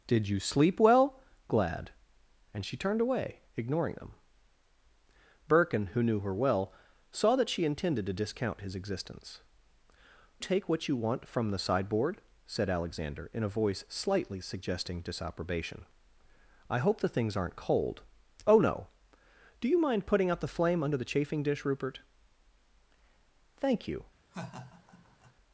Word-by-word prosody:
Did 110 Hz, -4 st, +3 dB
you 100 Hz, -1 st, 0 dB
sleep 150 Hz, -, +4 dB
well? 260 Hz, +4 st, +8 dB, 0.3 s
Glad." -, -, 0 dB, 0.6 s
And -, -, -6 dB
she -, -, -6 dB
turned 210 Hz, +3 st, 0 dB
away, 240 Hz, -2 st, -1 dB, 0.2 s
ignoring 140 Hz, +7 st, -1 dB
them. -, -, -16 dB, 1.3 s
Birkin, 155 Hz, -, +5 dB
who 120 Hz, +6 st, 0 dB
knew 110 Hz, -3 st, +2 dB
her 100 Hz, -1 st, -4 dB
well, 110 Hz, -7 st, +1 dB, 0.4 s
saw 220 Hz, +3 st, +4 dB
that 250 Hz, -3 st, +2 dB
she 185 Hz, -9 st, 0 dB
intended 150 Hz, -, -1 dB
to 100 Hz, -, -2 dB
discount 105 Hz, +2 st, -4 dB
his 95 Hz, -1 st, -9 dB
existence. 95 Hz, 0 st, -9 dB, 1.0 s
"Take 190 Hz, 0 st, -1 dB
what 160 Hz, 0 st, 0 dB
you 150 Hz, -, +1 dB
want 115 Hz, -2 st, -2 dB
from 120 Hz, -4 st, -2 dB
the 100 Hz, -2 st, -3 dB
sideboard?" 95 Hz, +4 st, 0 dB, 0.2 s
said 100 Hz, -, -2 dB
Alexander, 85 Hz, -3 st, -4 dB
in 115 Hz, -, -3 dB
a 105 Hz, -, 0 dB
voice 105 Hz, -1 st, -1 dB
slightly 190 Hz, -, -1 dB
suggesting 90 Hz, -2 st, -5 dB
disapprobation. 85 Hz, 0 st, -6 dB, 0.8 s
"I 120 Hz, -, 0 dB
hope 205 Hz, -, +2 dB
the 190 Hz, -, +2 dB
things 110 Hz, -8 st, -1 dB
aren't 90 Hz, -3 st, -3 dB
cold. -, -, -1 dB, 0.4 s
Oh 215 Hz, +1 st, +10 dB
no! -, -, +1 dB, 0.7 s
Do 245 Hz, -, 0 dB
you 355 Hz, -, +5 dB
mind 250 Hz, -, +1 dB
putting 195 Hz, -4 st, +3 dB
out 170 Hz, -, -1 dB
the 155 Hz, -, -2 dB
flame 170 Hz, +3 st, +1 dB
under 145 Hz, +1 st, +1 dB
the 120 Hz, -, -5 dB
chafing 145 Hz, +3 st, -1 dB
dish, 145 Hz, 0 st, -1 dB
Rupert? 135 Hz, -1 st, -3 dB, 1.6 s
Thank 265 Hz, -5 st, 0 dB
you." -, -, -6 dB
130 Hz, 145 wpm, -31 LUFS, -, 1.6 s, Oh